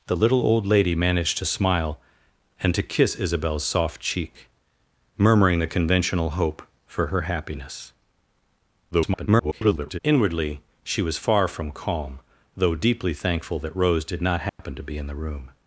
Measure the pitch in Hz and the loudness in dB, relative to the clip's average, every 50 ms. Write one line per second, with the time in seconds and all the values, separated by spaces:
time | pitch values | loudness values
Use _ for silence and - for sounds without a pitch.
0 | _ - 92 85 104 117 131 127 127 117 113 113 101 101 107 104 95 90 85 82 | _ -2 0 2 4 4 4 2 2 2 2 2 2 4 4 4 4 4 2 2
1 | 87 90 90 87 82 - - - - - - - 98 92 92 87 80 78 76 - | 2 2 2 2 0 -2 -4 -4 -4 -6 -2 0 2 2 2 2 0 -2 -6 -8
2 | _ _ _ _ _ _ _ _ _ _ _ _ - 92 92 101 90 - - - | _ _ _ _ _ _ _ _ _ _ _ _ 0 0 0 0 -4 -2 2 2
3 | 139 107 - - 104 82 85 80 78 80 78 78 - - - 92 82 82 - - | 2 2 2 -4 -2 -2 -2 -2 -2 -2 -2 -2 -4 -2 0 0 0 0 -4 -8
4 | - - - 90 82 - _ - - _ _ _ _ _ _ _ _ _ _ _ | -8 -6 -4 -4 -6 -6 _ -20 -20 _ _ _ _ _ _ _ _ _ _ _
5 | _ _ _ - 101 110 113 107 98 92 87 85 82 80 - 92 82 80 90 92 | _ _ _ 4 4 6 8 8 6 6 6 2 0 0 0 0 2 4 2 2
6 | 87 - - 87 82 80 73 90 87 78 - - - _ _ _ _ _ - - | 2 0 0 0 0 -2 0 0 -2 -2 -2 -6 -20 _ _ _ _ _ -4 -4
7 | 85 80 92 90 80 87 87 80 - - 78 69 67 65 - - - - _ _ | -2 0 -2 -4 -2 -2 -4 -6 -6 -8 -10 -10 -10 -12 -14 -16 -16 -20 _ _
8 | _ _ _ _ _ _ _ _ _ _ _ _ _ _ _ _ _ _ 85 85 | _ _ _ _ _ _ _ _ _ _ _ _ _ _ _ _ _ _ 0 0
9 | 80 - 92 - 73 85 107 117 - 76 - - 107 107 90 73 71 - - 90 | 2 2 -2 -2 2 4 4 4 4 0 -6 0 0 0 0 0 -4 -6 -8 -4
10 | - 151 151 135 110 90 82 82 78 76 73 71 _ _ _ _ _ - - - | 0 0 2 2 2 2 0 -2 -2 -4 -6 -8 _ _ _ _ _ -6 -4 -2
11 | 92 82 78 - - - 110 101 95 87 - - 85 76 71 - - 107 87 78 | -2 -2 -4 -2 0 2 2 4 2 0 -2 -6 -8 -8 -8 -6 -4 -4 -4 -4
12 | 71 67 67 67 _ _ _ _ _ _ _ 95 92 87 82 78 92 120 120 - | -4 -8 -12 -14 _ _ _ _ _ _ _ 0 0 0 0 2 0 0 0 0
13 | - 90 78 - - 92 85 82 - - 85 76 73 78 - 92 90 90 85 80 | -2 -4 -4 -2 -2 -2 -2 -2 -4 -4 -6 -6 -6 -6 -2 2 2 2 2 2
14 | 78 - 90 80 87 90 87 85 - 101 _ - - - 67 71 71 69 73 73 | 0 -4 -6 -2 0 0 0 0 -4 -6 _ -8 -12 -10 -10 -10 -8 -8 -8 -6
15 | 71 71 71 73 78 78 73 69 65 64 _ _ _ | -6 -6 -6 -6 -6 -6 -8 -8 -10 -14 _ _ _